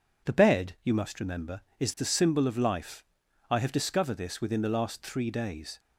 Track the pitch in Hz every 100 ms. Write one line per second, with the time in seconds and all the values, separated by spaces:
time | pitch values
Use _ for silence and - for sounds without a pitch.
0 | _ _ - - 208 101 92 - - 107
1 | 101 - 95 87 80 95 _ _ 131 -
2 | 135 - 170 147 131 113 120 90 - -
3 | _ _ _ _ _ 120 131 143 - 190
4 | 156 98 90 - 107 110 107 113 113 -
5 | - 135 117 117 113 80 78 - _